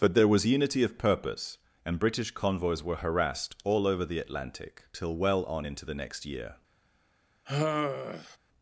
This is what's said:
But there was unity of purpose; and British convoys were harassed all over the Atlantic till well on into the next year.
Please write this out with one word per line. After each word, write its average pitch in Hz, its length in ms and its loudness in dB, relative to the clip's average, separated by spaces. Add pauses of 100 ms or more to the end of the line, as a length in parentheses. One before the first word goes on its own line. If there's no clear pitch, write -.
But 92 140 4
there 110 120 8
was 104 200 6
unity 139 340 2
of 113 160 0
purpose; - 640 -2 (260)
and 85 140 -2
British 113 320 0
convoys 87 540 0
were 85 180 -4
harassed 82 640 -2
all 104 200 2
over 92 200 2
the 80 160 -4
Atlantic - 720 -10
till 82 240 -6
well 95 260 2
on 78 240 -4
into 71 220 -10
the 71 80 -6
next 71 280 -10
year. 64 340 -10 (2000)